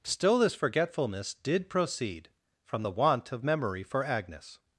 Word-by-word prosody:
Still 210 +7 +4
this 220 -6 +4
forgetfulness 135 - -1
did 185 +6 -1
proceed 120 - -2 0.3
from 110 - -5
the 105 -2 -3
want 135 +3 +3
of 125 +2 -7
memory 130 -11 0
for - - -2
Agnes. - - -5
140 Hz, 150 wpm, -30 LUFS, 105-170 Hz, 0.3 s, Still